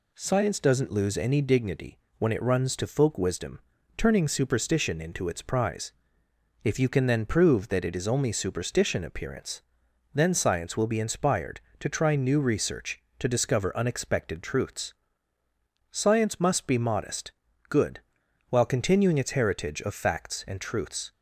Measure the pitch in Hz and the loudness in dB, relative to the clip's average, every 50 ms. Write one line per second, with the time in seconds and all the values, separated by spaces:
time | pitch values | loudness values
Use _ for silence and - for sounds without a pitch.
0 | _ _ _ - - - 185 196 208 208 190 - - 143 127 131 131 87 98 104 | _ _ _ -12 -2 0 2 2 2 2 -2 2 2 2 4 4 0 -2 0 0
1 | 98 101 98 - 87 120 139 147 143 131 131 127 117 98 82 - - - - _ | 0 0 0 -2 0 2 2 0 2 2 2 2 2 -2 -6 -8 -10 -16 -16 _
2 | _ _ _ _ 113 113 107 - - 123 127 127 131 131 - - 107 - - - | _ _ _ _ -2 0 0 0 0 2 2 2 0 -2 -2 -4 -6 -4 2 4
3 | 147 156 - - 92 90 87 - - 69 69 - _ _ _ _ _ _ _ - | 4 4 4 0 -2 -2 -2 -2 -8 -12 -12 -16 _ _ _ _ _ _ _ 0
4 | - 226 220 202 160 143 - - 139 - 131 110 - - 160 151 - - 85 80 | 2 4 4 4 2 0 0 -2 0 0 0 -2 0 0 0 0 0 -4 -4 -6
5 | 80 82 85 - 92 85 - - - - - 127 117 92 58 50 - - _ _ | -8 -10 -8 -6 -6 -6 -6 -8 -8 -4 -2 0 0 -2 -4 -6 -12 -14 _ _
6 | _ _ _ _ _ _ _ _ _ _ _ _ - 107 - - 131 123 - 139 | _ _ _ _ _ _ _ _ _ _ _ _ -4 -2 0 0 0 2 2 2
7 | 131 127 120 113 107 - - 160 180 170 135 101 98 - 98 92 90 90 85 90 | 2 4 2 0 0 0 4 6 6 6 6 4 2 -2 -2 -2 -2 -2 -4 -2
8 | 87 107 123 143 139 117 101 - - 95 - 90 87 - - 180 196 - - 107 | -2 0 0 0 0 0 -2 -2 -4 -4 -4 -4 -8 0 2 2 2 2 0 -4
9 | 85 67 - - - 67 69 67 _ - - - _ _ _ _ _ _ _ _ | -6 -6 -8 -10 -10 -10 -12 -12 _ -12 -12 -12 _ _ _ _ _ _ _ _
10 | _ _ - 139 156 185 175 - - 120 95 85 85 - - 107 110 113 117 110 | _ _ 0 2 2 2 2 2 2 2 0 0 -4 -4 -2 -2 0 0 0 -4
11 | 110 110 - - - 147 123 92 71 - - - _ _ _ _ - 147 - - | -2 -4 -4 0 0 0 0 0 -4 -8 -12 -16 _ _ _ _ -8 -6 -2 2
12 | 165 156 151 139 131 127 143 151 139 123 110 98 - - - - - - - _ | 2 2 2 2 2 2 2 2 4 2 0 0 -2 -4 -6 -8 -8 -10 -10 _
13 | _ _ _ _ - 127 123 113 - - 123 110 95 92 - 113 117 123 - - | _ _ _ _ -2 -2 0 0 0 0 0 0 0 -2 -2 -2 -4 -2 -4 -6
14 | - _ 110 87 - - 80 82 - - - 131 101 - _ - - - _ _ | -4 _ -2 -2 -2 -6 -10 -10 -8 -2 -2 -2 -2 -2 _ -12 -12 -12 _ _
15 | _ _ _ _ _ _ _ _ _ _ _ _ _ _ _ _ _ _ - - | _ _ _ _ _ _ _ _ _ _ _ _ _ _ _ _ _ _ -10 0
16 | - 202 214 226 220 208 - _ 175 180 180 - - - 131 117 117 117 110 95 | 4 4 4 4 2 0 0 _ 0 0 0 0 0 0 0 0 2 0 0 -2
17 | - - - - - - _ _ _ _ _ _ _ _ - 147 107 67 64 - | -4 -6 -10 -10 -12 -14 _ _ _ _ _ _ _ _ 2 2 2 2 -2 -14
18 | _ _ _ _ _ _ _ _ _ _ - 123 120 - - 127 - - 185 202 | _ _ _ _ _ _ _ _ _ _ 2 2 2 2 0 -2 2 2 4 4
19 | 202 185 160 143 123 - - 139 117 101 87 - - 76 76 - - 101 - - | 6 4 4 2 0 0 0 0 0 0 0 -2 -4 -8 -8 -4 -6 -6 -6 0
20 | - 101 85 - _ - - - - - 98 95 - - - 85 76 - - - | -2 -2 -2 -2 _ -10 -12 -10 -8 -10 -10 -8 -8 -4 -4 -4 -4 -6 -8 -12
21 | - - _ _ | -12 -12 _ _